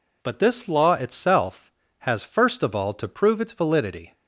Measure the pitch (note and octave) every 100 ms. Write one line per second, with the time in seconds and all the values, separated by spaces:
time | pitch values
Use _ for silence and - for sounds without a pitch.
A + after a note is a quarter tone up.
0 | _ _ - A#2+ G#3+ A#3+ - D3+ D#3+ D#3+
1 | B2+ - F#3 F3+ F#2+ - _ _ _ _
2 | - A2 - - A#3+ - C3+ G#2 G2 G#2
3 | G#2+ - G3+ A3 A3+ - D#3+ D#3 G#2 E2+
4 | E2 _